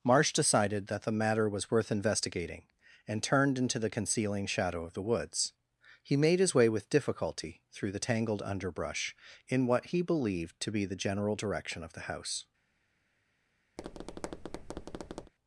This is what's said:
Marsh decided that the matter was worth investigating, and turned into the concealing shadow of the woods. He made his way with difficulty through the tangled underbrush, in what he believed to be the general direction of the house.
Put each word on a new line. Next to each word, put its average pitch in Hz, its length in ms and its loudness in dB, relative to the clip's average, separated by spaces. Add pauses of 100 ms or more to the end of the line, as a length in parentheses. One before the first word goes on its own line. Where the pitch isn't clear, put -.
Marsh 131 300 6
decided 104 540 4
that 104 160 -4
the 117 80 0
matter 110 360 2
was 101 220 -4
worth 113 220 2
investigating, 92 720 -2 (420)
and 107 140 -4
turned 139 380 2
into 127 180 0
the 110 120 0
concealing 101 580 -2
shadow 87 360 -2
of 82 100 -10
the 104 80 -6
woods. 95 520 -2 (480)
He - 160 0
made 160 220 4
his 185 160 2
way 120 140 8
with 107 200 -2
difficulty - 720 -2 (100)
through 104 200 -4
the 98 80 -6
tangled 113 420 0
underbrush, 90 760 -4 (320)
in 131 200 2
what 120 200 2
he 175 140 0
believed 107 600 -2
to 110 100 -4
be 104 140 0
the 95 100 -4
general 104 400 0
direction 90 480 -4
of 82 100 -12
the - 160 -10
house. - 380 -8 (3000)